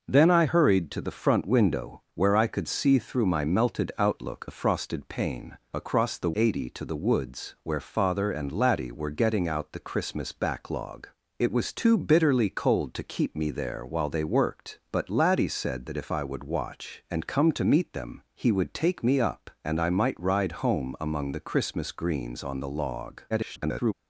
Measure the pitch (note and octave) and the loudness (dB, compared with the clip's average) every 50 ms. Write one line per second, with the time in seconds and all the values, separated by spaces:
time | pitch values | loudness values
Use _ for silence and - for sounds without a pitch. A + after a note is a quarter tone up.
0 | _ - G2 C#3 D#3 F3 F3+ E3+ E3 C3+ - E3+ D#3 A2+ G2 F#2+ E2+ C#2+ - F#2 | _ 4 6 6 6 8 6 4 4 4 4 4 6 6 6 4 2 0 -6 -6
1 | - F#2 - - - D3 B2 G2+ - E2+ A#2 B2 G#2+ F2 C#2 B1 A#1+ A1+ - - | -6 -6 -8 0 2 2 2 2 2 2 4 4 6 4 2 0 -4 -8 -12 -16
2 | _ _ _ - F#2 G2+ G2+ G#2+ A2+ A2 - G2+ E2 - - - - C#3 C3+ B2 | _ _ _ 0 2 4 4 4 2 2 -2 -4 -4 -4 -6 0 4 4 4 4
3 | - - - B2+ A2 F#2+ F2 D#2 D2 D#2 F2+ G#2+ A#2 A#2 - - F#2+ - - - | 2 -2 -2 0 2 2 2 2 2 2 2 2 2 0 0 -2 -4 -4 0 0
4 | G#2 G#2 - _ - - A1+ - - - - - - A2+ F#2 F2 - - - D2+ | 0 0 0 _ -6 -8 -8 -8 -12 -14 -12 -2 0 0 0 0 -2 -6 -6 -8
5 | C#2+ _ - - G#2 D#2+ C2 A#1+ A1 - - - _ _ - D2+ - - - A#2+ | -8 _ -6 -4 -2 -2 -4 -6 -10 -12 -16 -18 _ _ -8 -8 -6 0 0 0
6 | A#2 A#2+ - - - E2+ D#2+ G#2+ A2+ A#2 - - B1+ A#1+ _ - D#2+ C#2 D#2+ D2 | 0 0 -2 -2 -2 -2 2 2 2 2 2 0 -4 -6 _ -10 -6 -6 -6 -2
7 | E2+ A2+ A#2+ E2 C2+ B1 C2 - - - - _ _ E2+ D#2 D2 - - - A2+ | 0 0 0 0 0 -4 -10 -12 -14 -14 -16 _ _ -4 -4 -4 -4 -4 -2 0
8 | G2 F#2 F2+ F#2+ G2+ G#2 E2+ D#2 D2 C#2 D2 G2 B2 B2+ G#2+ D2 C2+ A#1+ A#1 D2 | 0 2 2 0 -2 -2 -2 -2 -4 -4 -2 0 2 2 2 0 -2 -8 -6 -6
9 | D2+ D2+ D2+ - A2+ A2 A2 G2+ F2+ E2 D#2 D2+ D2+ _ - - _ - - G#2 | -6 -6 0 0 0 2 2 0 0 0 -2 -4 -4 _ -10 -12 _ -4 -4 -4
10 | F2+ - - D2+ C#2+ - - _ - E2+ C#2 - _ - D#2 B1+ G#1+ G1+ G#1 A1 | -4 -4 -6 -6 -6 -6 -6 _ -4 -4 -4 -6 _ -6 -6 -6 -6 -8 -12 -14
11 | A1 - _ _ _ _ _ _ B2 A2+ F#2 A#2+ - - - - - A3+ A#3 F#3 | -16 -20 _ _ _ _ _ _ -2 0 0 -2 -2 -2 -8 2 4 4 4 4
12 | F#2+ F2 D3 F3 E3 D3+ C3 B2 A2 G2 _ - - C3+ A2+ F#2 D2+ C2 _ - | 6 4 4 6 6 4 4 2 2 0 _ 0 0 2 2 2 0 -2 _ -10
13 | - - - - D#3 - _ D#2 D#2 D2+ B1+ C#2 C#2 A#1+ A1 A1 A#1+ C2 D#2 D#2+ | -10 -8 -2 -2 -2 0 _ -2 -2 -2 -2 -2 -4 -4 -6 -6 -8 -6 -2 -2
14 | D#2 D2 D2 D#2+ D#2 D#2+ G2+ C3+ B2 C#2+ - - _ - - _ _ _ - F#2 | -2 0 0 -2 -2 0 2 0 0 0 -4 -8 _ -18 -18 _ _ _ -4 -4
15 | - - G2 B2 D#3 F3+ F#3+ D#3 G2+ D#2 - - - D#2 B1+ B1+ B1+ D#2 C#2+ D2 | -2 0 0 0 2 2 2 2 0 -2 -2 -4 -4 -4 -4 -4 -8 -6 -6 -6
16 | C#2 - F2+ D2+ C#2+ C2+ C2+ C#2 - C#2 D#2+ D#2 A#1+ G#1+ G1+ _ - - - - | -4 -4 -4 -4 -4 -4 -6 -8 -6 -4 -2 -2 -4 -4 -10 _ -14 -16 -16 -18
17 | _ _ F2 E2 - - - C#3+ D3+ E3 D3+ - G2 G#2 C3+ E3+ F3 _ - - | _ _ -4 -4 -4 -2 0 2 2 2 2 2 2 4 4 2 2 _ -8 -8
18 | B1 A#1+ A#1+ C2+ _ _ _ _ - B2 G#2 F#2+ F2+ - _ - - F3 F#3 - | -8 -8 -12 -16 _ _ _ _ 2 2 2 2 0 -2 _ 0 0 0 0 0
19 | - A#2+ C#3 C3+ A#2 D#2+ - - _ - - _ - D#2 D#2+ D#2+ E2 F2 F2+ F#2+ | 0 2 2 2 2 0 -2 -6 _ -20 -20 _ -4 -2 0 0 0 2 2 2
20 | A2+ C3 - - F2 F#2 F#2+ G2+ G2 F2 - - - B2 G#2+ D#2 C2 B1+ B1+ - | 2 0 -2 -2 0 0 2 2 0 -2 -2 -2 0 0 0 0 -2 -4 -6 -4
21 | D#2 D#2 D2+ D2+ C#2+ C#2 C#2+ D2+ _ - - C#3 A#2+ - - F2 D2+ - - - | -4 -2 -2 -2 -2 -2 -4 -6 _ -2 -2 -2 -2 0 -4 -6 -6 -6 -8 -4
22 | E2 F2 D#2+ C2+ A#1+ A#1 A#1+ A1+ - C#2 C2+ C2+ C2+ C#2 C#2+ D2+ D2 C2 A#1+ A#1 | -2 0 0 0 -2 -6 -8 -8 -6 -6 -4 -4 -4 -4 -4 -4 -4 -4 -4 -6
23 | A1+ A1+ - - - _ A2 G#2+ - - - - - D#2 B1+ - B2+ A2+ G2+ _ | -10 -12 -14 -18 -6 _ -4 -4 -4 -6 -6 -4 -4 -2 -2 0 0 0 -2 _
24 | _ | _